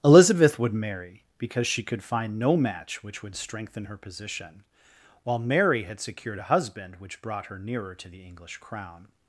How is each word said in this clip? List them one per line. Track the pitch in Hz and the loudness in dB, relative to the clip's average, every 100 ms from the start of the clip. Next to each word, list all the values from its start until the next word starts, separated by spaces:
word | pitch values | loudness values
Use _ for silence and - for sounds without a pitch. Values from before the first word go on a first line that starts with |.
Elizabeth | 143 165 185 180 151 - | 12 12 10 6 4 4
would | 117 | -2
marry | 107 107 95 90 98 _ _ | -2 -4 -8 -12 -20 _ _
because | 120 123 117 | -6 -4 -2
she | - | -4
could | 104 113 | -6 -8
find | - 117 113 110 | -4 -4 -4 -2
no | 123 170 | 2 2
match | 120 87 73 - | 0 -2 -12 -14
which | 104 - | -12 -14
would | 104 | -14
strengthen | 95 - 110 107 110 | -12 -10 -10 -10 -10
her | 98 104 | -10 -12
position, | 104 90 104 - 85 87 _ _ _ _ - _ | -14 -14 -12 -12 -14 -20 _ _ _ _ -20 _
while | 123 120 | -4 -4
Mary | 117 147 196 120 | 0 2 2 0
had | 92 107 | -4 -12
secured | - - 117 101 | -12 -12 -12 -12
a | |
husband | 92 170 120 107 92 90 | 0 0 0 -12 -18 -18
which | 95 - | -18 -14
brought | 113 104 - | -8 -8 -10
her | 95 | -12
nearer | 101 123 95 | -8 -8 -8
to | 90 95 | -14 -18
the | 92 | -18
English | 92 87 85 - | -20 -20 -18 -18
Crown. | - 110 92 85 98 _ | -14 -12 -12 -16 -20 _